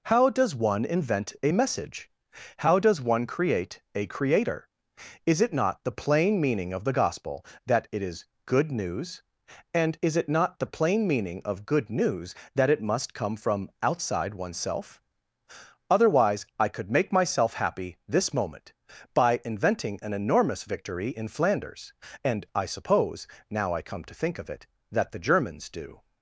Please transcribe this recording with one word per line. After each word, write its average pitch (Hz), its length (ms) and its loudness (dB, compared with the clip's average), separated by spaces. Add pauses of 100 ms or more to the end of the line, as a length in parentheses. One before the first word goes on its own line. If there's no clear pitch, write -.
How 254 260 4
does 226 240 0
one 107 280 2
invent 120 600 -2
a 147 80 2
message? - 600 -2 (500)
How 170 200 4
does 190 240 4
one 117 240 2
create 120 560 -2 (140)
a 104 100 -2
Creator? 139 640 -2 (560)
Is 165 160 4
it - 100 2
not 110 300 0
the 120 160 -6
plain 170 420 2
meaning 104 320 0
of 95 120 -4
the 135 80 0
Gospel 87 520 -2 (220)
that 117 240 2
it 98 140 -4
is 87 220 -8 (200)
good 147 240 2
news? 107 540 -6 (500)
And 165 260 0
is 160 160 0
it 165 140 0
not 165 300 0
the - 80 -2
plain 196 400 0
meaning 98 360 -2
of 104 220 -4
good 143 240 0
news 110 460 -2 (180)
that 131 160 4
it 151 100 2
must 110 360 -2
come 107 200 -2
from 101 360 -2 (100)
outside 104 540 -2
oneself? 90 680 -8 (880)
Otherwise 143 560 4 (140)
I 107 80 4
could 101 240 -6
make 165 200 2
myself 175 420 2
happy 90 440 -6 (100)
this 151 240 0
moment, 98 420 -4 (420)
by 120 280 4
inventing 120 600 -2
an 104 100 -4
enormous 117 480 0
victory 95 460 -6
in 110 200 -6
Flanders. - 640 -4 (320)
And 113 300 0
I 98 120 0
suppose 90 600 -2 (240)
(now 101 240 -2
I 82 80 -2
come 87 220 -10
to - 100 -16
think 170 240 -4
of 98 100 -10
it) 73 200 -12 (240)
that 107 180 0
the 98 100 -10
Germans 104 500 0
do. - 320 -12 (200)